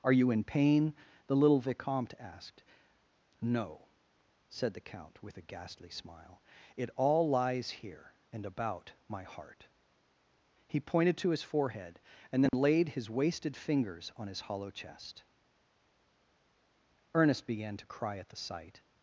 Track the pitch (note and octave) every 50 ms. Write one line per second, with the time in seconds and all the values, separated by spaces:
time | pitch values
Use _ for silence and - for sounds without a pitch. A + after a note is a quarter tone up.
0 | - C3+ C3 B2+ B2+ B2 A#2 G#2+ G#2+ - - D3 C#3+ D3 D3 D3+ D3+ D#3 D3+ -
1 | - - - _ _ - C#3 C#3 D3 D3+ D3 C3+ A#2 C3+ A#2+ - - C#3+ C3+ C3
2 | A#2+ - - - B2 F#2+ E2 - - - _ - _ _ - _ _ _ _ _
3 | _ _ _ _ _ _ _ _ A2+ A#2 A#2+ A#2+ G#2+ E2 D#2 - - _ _ _
4 | _ _ _ _ _ _ _ _ _ _ - - B2+ A2+ F#2+ - _ - - F#2+
5 | D#2+ - _ - - G2+ - F#2+ E2+ - F#2+ F2 F2+ F#2+ - _ F2 F2 - -
6 | - E2+ E2+ D#2+ E2+ F2 F#2 _ _ - - - - - _ - B2 - - -
7 | C3 C#3+ D3+ E3 E3+ D3+ C3+ B2 B2+ B2+ B2+ B2+ A#2 - - - - G2+ D#2+ D2+
8 | - - _ _ _ _ - A2 G2+ G2+ F#2+ - A#2 A2 F#2+ F2 _ - - _
9 | _ - A2 F#2+ F2 - - - D2 D2 - _ - _ _ _ _ _ _ _
10 | _ _ _ _ _ _ _ _ _ _ _ _ _ _ - D3 - - - E3+
11 | E3 F3+ E3 - - F#3 D#3+ D3 - - - D3+ C#3 B2+ G#2+ G#2+ F#2 E2+ F2 -
12 | _ - - - - - - B2+ C#3 C3 B2+ B2+ C#3 D3 D#3 E3 E3+ D#3 - C#3
13 | A2+ G2 A2 B2+ C#3+ E3 E3 - - D#3 C3 - - - D3+ C#3 B2 G2 E2+ E2
14 | E2 - - - A2 G2 F#2+ - - - G#2 G2 G2+ G2 - - - E2+ C#2+ -
15 | - - - - _ _ _ _ _ _ _ _ _ _ _ _ _ _ _ _
16 | _ _ _ _ _ _ _ _ _ _ _ _ _ _ _ _ _ _ _ _
17 | _ _ - D#3+ D#3+ D3+ C3 - - - A#2 G#2+ G#2+ G#2+ G#2 G2 - _ - -
18 | A#2 G#2+ G2+ G2 F2+ _ - - - - F#2+ E2+ D#2+ F2 _ - _ _ _ _